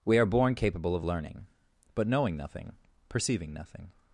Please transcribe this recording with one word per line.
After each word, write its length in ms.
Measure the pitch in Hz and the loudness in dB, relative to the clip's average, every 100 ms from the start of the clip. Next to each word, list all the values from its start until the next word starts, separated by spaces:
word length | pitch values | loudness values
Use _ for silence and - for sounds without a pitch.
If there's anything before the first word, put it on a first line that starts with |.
We 140 | - 113 | 4 4
are 80 | |
born 300 | 107 117 127 | 6 4 4
capable 400 | 123 107 90 87 | 2 0 0 -2
of 100 | 87 | 0
learning, 420 | 82 87 73 - 92 _ _ _ _ | 0 -2 -4 -12 -16 _ _ _ _
but 140 | - 110 | -2 0
knowing 300 | 135 120 78 | 2 0 -2
nothing, 340 | 69 - - - _ _ _ | -8 -10 -14 -16 _ _ _
perceiving 420 | 117 - 110 76 | -4 -2 -4 -6
nothing. 380 | 76 76 - 85 _ _ | -10 -14 -16 -18 _ _